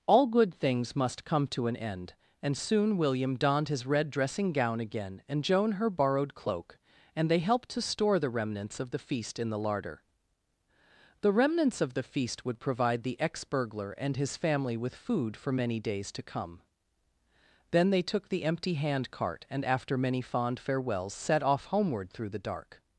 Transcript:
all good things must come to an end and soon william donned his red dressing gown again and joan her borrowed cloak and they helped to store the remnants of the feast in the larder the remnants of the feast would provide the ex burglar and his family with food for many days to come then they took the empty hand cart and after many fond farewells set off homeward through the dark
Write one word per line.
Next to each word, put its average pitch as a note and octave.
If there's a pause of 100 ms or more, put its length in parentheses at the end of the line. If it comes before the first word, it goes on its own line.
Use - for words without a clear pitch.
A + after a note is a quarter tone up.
all A#3
good A3+
things B2
must C3
come D3
to A#2+
an A#2
end F#2 (260)
and C#3+
soon G#3+
william C3
donned D3
his C3
red D3
dressing C#3+
gown A#2+
again G#2
and C#3+
joan G3+
her G#3+
borrowed C#3
cloak - (360)
and D#3+
they E3
helped G#3
to A#3+
store G#3
the C#3+
remnants G#2+
of B2+
the C#3+
feast -
in A#2
the G#2+
larder G2+ (1160)
the G#3
remnants C#4+
of C3
the C3+
feast -
would B2
provide A#2+
the B2+
ex -
burglar G#2+
and C#3
his C#3
family C#3
with A#2
food B2+
for -
many A#2+
days G2+
to -
come E2+ (1080)
then F3
they F#3
took -
the F#3
empty E3
hand C#3
cart -
and C3+
after B2+
many B2+
fond B2
farewells A#2+
set D3+
off C#3
homeward D3+
through G#2+
the G#2
dark - (160)